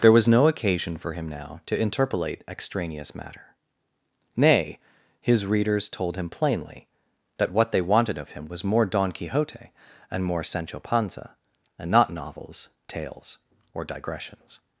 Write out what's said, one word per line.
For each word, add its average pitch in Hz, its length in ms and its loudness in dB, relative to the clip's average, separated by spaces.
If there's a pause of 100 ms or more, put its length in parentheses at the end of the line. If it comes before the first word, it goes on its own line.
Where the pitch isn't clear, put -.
There 113 100 10
was 113 160 8
no 120 200 8
occasion 92 500 0
for 80 160 -8
him 80 160 -6
now 76 380 -10
to 104 120 -2
interpolate 98 680 -2
extraneous 82 640 -6
matter; - 400 -14 (800)
nay, 110 440 2 (420)
his 117 240 4
readers 104 440 0
told 87 260 -4
him 90 120 -4
plainly 101 600 -4 (500)
that 98 140 0
what 110 200 2
they 98 100 2
wanted 101 360 2
of 73 140 -10
him 78 160 -10
was 87 160 -8
more 107 240 2
Don 95 240 0
Quixote 113 580 -6 (400)
and 92 160 -2
more 87 180 0
Sancho 82 360 -4
Panza, - 560 -2 (420)
and 87 140 -4
not 117 200 6
novels, 78 580 -10 (180)
tales, - 500 -10 (380)
or 82 100 -6
digressions. - 760 -10 (200)